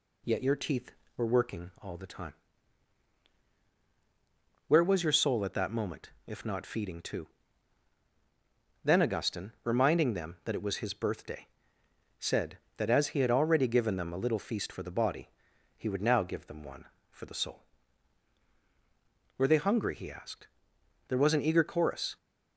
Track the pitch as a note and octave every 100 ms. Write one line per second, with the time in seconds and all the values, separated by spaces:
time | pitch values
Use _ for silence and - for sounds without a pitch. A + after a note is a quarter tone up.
0 | _ _ - A2 C3 C#3 - B2+ - _
1 | _ - A2+ B2 A#2+ F2 F2 - G2 E2+
2 | F#2+ - E2 - _ _ _ _ _ _
3 | _ _ _ _ _ _ _ _ _ _
4 | _ _ _ _ _ _ _ D#3 F3 F#3+
5 | D#3+ D3 D3 A#2+ F#2+ - F#2 A2+ G2+ D#2
6 | - - - A2 A#2 F#2+ - A2+ G2 E2+
7 | - G2 D#2+ _ _ _ _ _ _ _
8 | _ _ _ _ _ _ _ _ C#3 F3+
9 | C#3 F#2 - F2+ G2+ _ A#2+ B2 C3+ E3+
10 | C3+ F#2+ D#2+ F2+ - G2+ G2+ - G#2 -
11 | G#2+ A2 - - - _ _ _ _ _
12 | _ _ - A#2+ E2 - _ - G#2+ B2+
13 | D3 D3 B2 B2 D#3 D#3+ B2+ A#2+ A2 F#2
14 | E2+ F2 A#2 A2 - G#2+ - - F2 F#2
15 | A2 - - _ _ _ _ _ A2+ F#2+
16 | A2 A#2+ F2 E2+ - D#2 D2 C2+ - _
17 | _ - - - - - _ _ _ _
18 | _ _ _ _ _ _ _ _ _ _
19 | _ _ _ - C3+ D3+ F#3+ A#3 G#2 D2
20 | E2+ C#2+ - - - _ _ _ _ _
21 | _ B2+ D3 D3+ C3+ E3 D#3 E3+ E3 -
22 | - - _ _ _